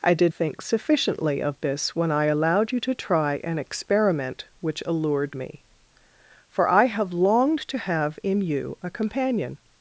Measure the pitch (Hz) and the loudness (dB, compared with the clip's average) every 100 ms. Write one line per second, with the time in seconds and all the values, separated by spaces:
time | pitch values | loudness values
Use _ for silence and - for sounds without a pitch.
0 | 175 170 175 - 160 - - 220 - 302 | 2 4 2 2 -4 -4 -4 -2 2 2
1 | - - 156 143 147 139 143 143 - 165 | 2 -2 -2 0 -2 -2 -4 -2 -4 -2
2 | 165 147 151 151 160 180 220 247 254 254 | 0 2 2 2 2 2 2 -2 -2 -6
3 | - 170 147 143 - 160 - - - 202 | 0 0 2 -2 -4 -4 -6 -10 0 2
4 | 214 156 131 - - _ 160 151 - 165 | 4 2 -2 -8 -16 _ -6 -4 -4 -2
5 | 156 143 143 131 131 - _ _ _ _ | 0 0 -2 -6 -10 -12 _ _ _ _
6 | _ _ _ - _ - - 190 247 214 | _ _ _ -20 _ 0 4 6 4 2
7 | 196 175 190 226 269 320 - 254 - 165 | -2 2 4 4 2 0 -4 -8 -2 -2
8 | 151 156 196 196 185 143 131 - 180 - | -2 -2 -2 0 0 -2 -2 -8 -10 -4
9 | 220 277 262 233 127 143 _ _ | -4 -2 -2 -2 -4 -8 _ _